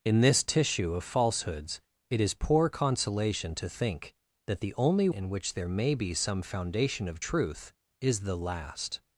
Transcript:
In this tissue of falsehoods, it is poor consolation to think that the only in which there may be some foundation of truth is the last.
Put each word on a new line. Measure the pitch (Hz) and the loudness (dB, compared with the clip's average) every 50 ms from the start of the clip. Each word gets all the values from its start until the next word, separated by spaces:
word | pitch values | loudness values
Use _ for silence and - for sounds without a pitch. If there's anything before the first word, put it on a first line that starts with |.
| _ | _
In | 110 107 110 | 6 6 8
this | 120 135 139 - - | 8 8 6 6 2
tissue | - - 160 143 - - - 92 82 85 | 2 2 2 2 2 0 0 0 0 -2
of | 90 - | -4 -6
falsehoods, | - - 131 120 117 - - - 107 80 76 76 76 - - _ _ _ _ _ _ | -2 0 2 2 2 0 -2 -4 -4 -6 -6 -8 -10 -12 -12 _ _ _ _ _ _
it | 127 110 | 0 2
is | 107 95 - | 2 2 0
poor | _ - - 151 156 165 156 | _ 2 4 6 4 4 2
consolation | - - 147 135 127 - - 107 101 104 107 107 98 - - - 87 | 2 0 0 0 2 0 -2 -2 0 0 0 0 0 -2 -4 -6 -6
to | - - 85 | -6 -6 -8
think | - - 123 113 85 73 - - _ _ _ _ _ _ _ | -4 -2 -2 -2 -2 -6 -10 -16 _ _ _ _ _ _ _
that | - 101 - | -6 -4 -4
the | - 101 - | -4 -6 -2
only | - 123 151 185 202 196 190 | 2 2 4 4 4 2 2
in | 165 101 95 92 | 0 0 -4 -4
which | 98 98 - - - | -4 -4 -6 -6 -6
there | 98 87 | -4 -4
may | 87 92 98 113 110 | -2 -2 0 0 0
be | 113 117 107 90 85 | 0 0 -2 -4 -2
some | - - 107 101 95 | -2 -2 -2 -2 -2
foundation | 87 - - 95 87 87 87 107 131 135 - - 104 87 | -4 -4 -6 -6 -4 -2 0 0 0 0 0 -4 -4 -6
of | 82 85 | -6 -6
truth | - - - 170 123 78 73 - - - _ _ _ _ _ _ | -6 -2 0 0 0 0 -4 -10 -14 -18 _ _ _ _ _ _
is | - 131 123 101 | 0 0 0 0
the | 98 98 90 | -2 -2 -2
last. | 85 87 87 90 85 76 71 - - - - - - _ _ _ | -2 -2 -4 -4 -4 -8 -10 -10 -10 -8 -8 -8 -12 _ _ _